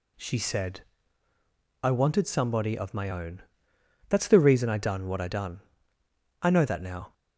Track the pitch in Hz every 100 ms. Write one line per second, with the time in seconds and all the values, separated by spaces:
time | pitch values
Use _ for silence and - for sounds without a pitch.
0 | _ _ - 120 - 107 92 92 - _
1 | _ _ _ _ _ _ _ _ 131 123
2 | 139 175 175 - 123 113 107 110 95 104
3 | 98 90 85 90 - _ _ _ _ _
4 | _ 202 - 208 143 131 120 107 107 95
5 | 95 92 90 104 95 87 _ _ _ _
6 | _ _ _ _ 175 180 135 85 90 90
7 | 87 _ _